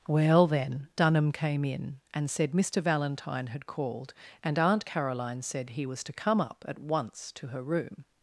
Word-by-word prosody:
''Well, 160 +3 +7
then, 140 -2 -1
Dunham 160 -3 +5
came 145 -2 -1
in 135 0 -5
and 150 -1 -2
said 155 +3 0
Mister 195 +1 +2
Valentine 140 -6 -1
had 145 -1 -10
called, 130 -2 -6 0.3
and 155 -1 -2
Aunt 190 +6 +4
Caroline 125 -5 -3
said 125 -1 -5
he 140 +4 -5
was 130 -2 -7
to 150 - -10
come 215 +8 +2
up 180 - -4
at - - -8
once 150 -6 -4
to - - -12
her 130 0 -8
room. 155 0 -4
145 Hz, 180 wpm, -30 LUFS, 130-160 Hz, 0.3 s, Well